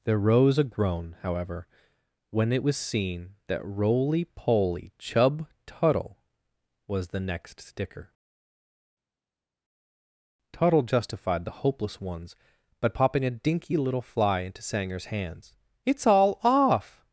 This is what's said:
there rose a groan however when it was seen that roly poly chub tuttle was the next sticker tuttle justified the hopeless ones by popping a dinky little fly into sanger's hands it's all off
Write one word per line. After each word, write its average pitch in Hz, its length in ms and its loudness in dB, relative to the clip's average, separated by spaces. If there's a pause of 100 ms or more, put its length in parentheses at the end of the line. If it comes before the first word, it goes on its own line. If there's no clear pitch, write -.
there 110 140 0
rose 120 400 4
a 151 60 2
groan 90 580 -2
however 90 460 -6 (640)
when 113 200 0
it 127 120 0
was 139 140 0
seen 92 580 -6 (120)
that - 160 -2
roly 123 640 0
poly 95 720 0
chub 143 500 2 (200)
tuttle - 560 -2 (640)
was 95 220 -4
the 98 100 -6
next 92 420 -8
sticker - 500 -12 (2500)
tuttle 165 300 4
justified 101 600 -2
the - 200 -12
hopeless - 340 -2
ones 85 360 -10 (460)
by 117 80 0
popping 131 360 0
a 127 60 -2
dinky 165 460 -4
little 127 240 -2
fly 101 400 0
into 92 200 -10
sanger's 92 460 -6
hands 87 500 -8 (280)
it's 262 220 0
all 196 360 4
off 247 600 2 (100)